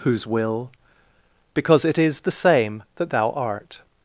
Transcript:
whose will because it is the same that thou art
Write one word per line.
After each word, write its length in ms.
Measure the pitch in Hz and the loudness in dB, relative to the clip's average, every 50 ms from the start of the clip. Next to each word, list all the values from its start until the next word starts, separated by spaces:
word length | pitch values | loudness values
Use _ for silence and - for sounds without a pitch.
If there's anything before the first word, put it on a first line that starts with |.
| - | 2
whose 240 | 139 120 107 - | 0 0 0 -2
will 440 | 113 110 113 110 110 110 113 123 127 - _ _ _ _ _ _ _ _ _ _ _ _ _ _ _ _ | -2 -2 -2 0 -2 -4 -6 -6 -12 -18 _ _ _ _ _ _ _ _ _ _ _ _ _ _ _ _
because 280 | 151 143 - 160 143 - | -4 2 4 4 4 4
it 160 | 160 151 165 | 0 0 2
is 220 | 160 156 147 - | 0 0 0 -2
the 100 | - 190 | -6 -6
same 520 | - - - 185 165 131 110 107 107 107 107 _ _ - | -6 2 2 4 4 4 2 0 -6 -10 -14 _ _ -8
that 120 | 104 - | -6 -2
thou 220 | - 117 107 117 | 0 0 0 0
art 500 | - 143 127 113 101 104 - _ - - _ _ _ _ | -2 -4 -4 -4 -6 -8 -10 _ -20 -20 _ _ _ _